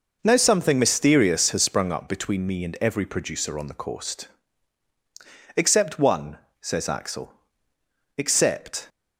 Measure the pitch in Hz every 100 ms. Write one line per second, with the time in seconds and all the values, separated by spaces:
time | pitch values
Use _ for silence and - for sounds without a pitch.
0 | _ _ 208 247 - 190 160 131 117 -
1 | 143 151 98 82 - 95 - 104 92 78
2 | - 95 - 98 92 90 87 82 113 104
3 | 90 92 78 78 - 76 73 - - -
4 | - - - _ _ _ _ _ _ _
5 | _ - - - - - 170 214 180 -
6 | 139 85 73 76 _ _ - 87 78 69
7 | - - 64 _ _ _ _ _ _ _
8 | _ - 139 - 143 78 - - - _
9 | _